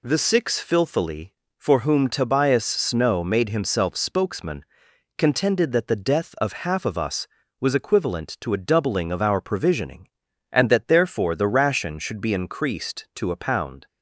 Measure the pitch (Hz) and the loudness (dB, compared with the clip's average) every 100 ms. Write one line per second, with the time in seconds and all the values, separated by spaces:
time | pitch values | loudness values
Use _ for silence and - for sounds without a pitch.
0 | 123 156 - 233 - - - 170 165 113 | 0 0 2 0 0 -8 0 0 2 0
1 | 82 76 85 _ _ _ - 131 127 147 | -2 -6 -12 _ _ _ 2 4 4 2
2 | 131 - 120 135 143 123 - - - 117 | 2 0 0 2 4 2 0 -4 -2 0
3 | 120 92 85 110 113 107 98 117 92 - | 2 2 0 0 0 -2 -2 0 0 -2
4 | - 185 190 - 80 73 - _ _ _ | -4 -2 -2 -4 -10 -10 -14 _ _ _
5 | _ - 151 139 196 185 160 120 - 107 | _ 0 0 2 0 0 2 0 0 -2
6 | 98 147 - - 107 - 175 185 117 85 | 0 0 -2 -4 -4 -4 -4 -2 -2 -2
7 | 76 - - _ _ _ 131 131 - 208 | -4 -6 -10 _ _ _ 0 0 2 2
8 | 151 85 78 - - 101 92 160 139 95 | 2 -4 -8 -8 -2 -2 2 2 2 -2
9 | 85 87 107 98 - 98 156 147 73 73 | -2 0 2 0 -2 0 0 0 -4 -12
10 | - _ _ _ _ - 120 117 - 165 | -20 _ _ _ _ 0 4 2 4 2
11 | 180 - 90 82 101 120 143 127 82 78 | 2 -2 -2 0 0 2 0 -2 -6 -8
12 | - 110 110 95 90 - 147 92 - - | -10 -6 -2 -2 -4 -4 -4 -4 -8 -12
13 | - - 95 85 - 117 71 67 - _ | -16 -6 -4 -4 -2 -2 -4 -10 -20 _